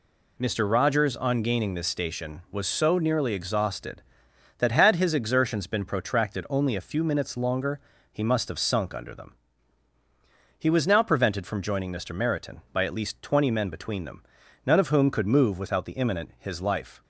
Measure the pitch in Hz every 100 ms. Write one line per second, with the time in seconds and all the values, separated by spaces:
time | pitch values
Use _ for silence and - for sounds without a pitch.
0 | _ _ _ _ 123 - 101 113 147 143
1 | 147 - 127 120 113 120 104 90 87 -
2 | 85 - 78 76 - 101 95 - 156 180
3 | 156 156 131 98 92 104 107 - - -
4 | _ _ _ _ _ _ 120 120 202 175
5 | 180 151 110 127 127 107 92 107 95 98
6 | - 120 107 95 - 135 143 101 - 151
7 | 160 147 135 - 123 127 139 143 _ _
8 | _ - 110 123 - 85 - 120 95 60
9 | 58 52 - _ _ _ _ _ _ _
10 | _ _ _ _ _ _ 156 165 151 208
11 | 226 139 117 98 90 104 95 98 92 90
12 | - 87 120 92 - - _ 95 92 95
13 | 104 - - 147 139 110 101 85 - 101
14 | 80 50 _ _ - _ - 170 180 147
15 | 139 - 101 139 117 90 95 95 - 107
16 | 123 87 82 - 101 87 95 92 64 -